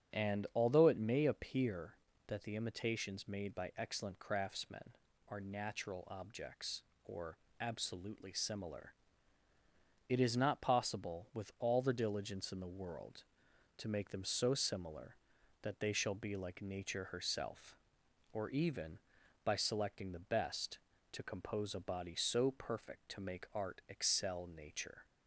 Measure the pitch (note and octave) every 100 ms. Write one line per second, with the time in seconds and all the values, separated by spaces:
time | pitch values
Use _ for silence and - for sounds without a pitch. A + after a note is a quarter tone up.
0 | _ A2 G#2+ G2+ G2+ A#2 A#2+ D3 D#3+ G2+
1 | A2 C3 D3 A#2 - C3+ B2 F2+ F#2 -
2 | _ _ - G#2 - G#2+ A2+ - A#2 A2+
3 | - G2 - G2+ G2+ F#2 F#2 - A2 -
4 | G#2 F2+ - G2+ G2 - - - - -
5 | _ _ - G#2 G2 G2+ G#2 - - F#2
6 | E2+ F#2+ G2+ - C#2 - - - _ _
7 | - G2 E2 D#2+ _ - A#2+ A#2 - F#2+
8 | G2 G#2+ F#2+ - - G#2 F2 C2 - _
9 | _ _ _ _ _ _ _ _ _ _
10 | - B2+ B2+ A#2+ C#3 C3 - B2 - G#2+
11 | F2+ E2+ - A2+ G2+ - A#2+ B2 C3 A#2+
12 | A2 G2+ G2+ G2 - F#2+ F2+ F#2 F2+ C#2+
13 | G1+ - - _ _ _ _ - A2+ G#2
14 | G2+ G2 G2 - B2 C#3 - G2+ E2+ D2
15 | B1 - _ _ - _ G#2+ G2+ G#2+ G#2
16 | A2 G2+ A2 G2 F2+ - G2+ F#2+ F#2+ G2
17 | F#2 F2+ - - A#1+ - - - _ _
18 | _ _ _ A2 G#2+ C3+ E3+ B2 D#2+ F2
19 | _ - - _ - G#2 - G#2+ G#2 -
20 | F#2+ F2 F2+ A2+ D#2+ - - - _ _
21 | _ - - F#2+ - G#2+ G#2 F#2+ F#2 F2+
22 | F2 E2 - A#2+ C3+ C3 - A2+ - -
23 | - - F#2+ F#2 - G#2+ F#2+ - - G2
24 | - - G2 F2+ F2 D#2+ D2+ - - -
25 | - _